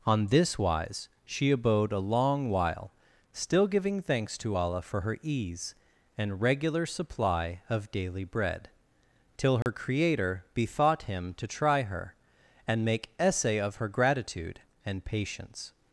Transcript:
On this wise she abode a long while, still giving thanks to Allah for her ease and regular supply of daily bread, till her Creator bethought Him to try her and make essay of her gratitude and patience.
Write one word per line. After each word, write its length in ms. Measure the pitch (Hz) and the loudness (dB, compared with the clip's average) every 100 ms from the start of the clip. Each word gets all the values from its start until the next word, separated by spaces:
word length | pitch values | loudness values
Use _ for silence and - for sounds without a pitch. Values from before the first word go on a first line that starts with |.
On 220 | - 107 101 | 4 2 6
this 300 | 139 175 - | 4 4 0
wise 520 | 95 80 82 - - _ | 0 0 -2 -10 -14 _
she 260 | - - 139 | -12 -2 2
abode 420 | 135 117 107 104 | 4 4 4 4
a 60 | 101 | 0
long 500 | 98 117 135 143 131 | 2 2 2 0 0
while, 420 | 95 87 90 98 _ _ _ _ | 2 0 -2 -10 _ _ _ _
still 360 | - - 175 202 | -12 2 4 4
giving 340 | 202 196 196 | 2 0 -4
thanks 340 | 180 127 107 - | -2 -2 -2 -6
to 180 | 113 | -2
Allah 260 | 98 87 90 | 0 0 -2
for 200 | - 104 | -4 -4
her 160 | 98 110 | -4 -4
ease 540 | 156 143 95 85 - - _ _ _ - | -4 -4 -4 -6 -10 -14 _ _ _ -6
and 240 | 104 95 | -4 0
regular 440 | 120 139 160 160 | 0 2 0 -2
supply 760 | 165 - 165 - 104 85 85 90 - | -4 -6 -8 0 2 2 -2 -8 -4
of 220 | 113 104 | -4 -2
daily 320 | 101 92 92 | -4 -4 -6
bread, 460 | 92 117 95 82 - _ _ _ _ _ _ - | -6 -2 -2 -2 -10 _ _ _ _ _ _ -2
till 200 | 135 123 | 2 2
her 160 | 117 | 0
Creator 720 | - - 135 170 151 92 92 - | -2 -2 2 2 2 0 -2 -6
bethought 480 | - 113 - 151 160 | -2 -2 2 2 2
Him 300 | - 92 90 | -2 -4 -6
to 140 | 90 107 | -8 -10
try 340 | - 151 143 | 0 2 2
her 320 | 113 90 90 _ _ _ _ _ | 0 -6 -8 _ _ _ _ _
and 200 | - 113 | -2 0
make 280 | 113 113 - - | 2 0 -2 0
essay 400 | 180 - 123 107 | 2 2 0 0
of 180 | 101 - | -2 -4
her 120 | 110 | -4
gratitude 720 | 101 127 139 110 90 85 - _ _ | 2 2 2 -4 -8 -8 -10 _ _
and 180 | - 95 | -6 -6
patience. 680 | - 110 101 - - - - _ _ | -4 -4 -4 -8 -14 -14 -16 _ _